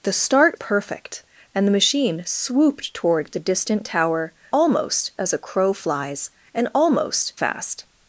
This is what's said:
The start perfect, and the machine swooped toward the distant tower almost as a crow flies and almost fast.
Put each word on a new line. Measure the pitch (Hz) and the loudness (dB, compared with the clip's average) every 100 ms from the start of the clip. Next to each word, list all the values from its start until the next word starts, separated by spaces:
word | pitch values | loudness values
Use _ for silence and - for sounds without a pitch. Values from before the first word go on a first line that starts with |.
The | 202 | 0
start | 190 - 269 220 | 0 2 4 4
perfect, | - - 202 - - - - _ _ _ | 2 -2 -2 -2 -12 -12 -16 _ _ _
and | 190 202 | 0 2
the | |
machine | 202 - 285 247 165 | 4 2 2 0 -2
swooped | 180 - - 254 302 302 - | -4 -4 0 4 4 2 -12
toward | - 170 165 147 | -2 0 0 -2
the | 175 | -4
distant | 165 185 - 214 | -2 -2 0 -2
tower | 208 175 165 160 160 _ - | -2 0 0 0 -4 _ -2
almost | 285 330 180 - - - - | 2 4 2 0 -4 -4 -4
as | 190 | -4
a | 151 | -4
crow | - 190 190 | -4 0 0
flies | 196 165 143 139 143 - _ _ | 0 -2 -4 -4 -6 -8 _ _
and | 233 247 | -4 0
almost | - 330 214 - - - | 2 2 2 0 -4 -4
fast. | - - - - - - _ | -2 -4 -2 -8 -8 -14 _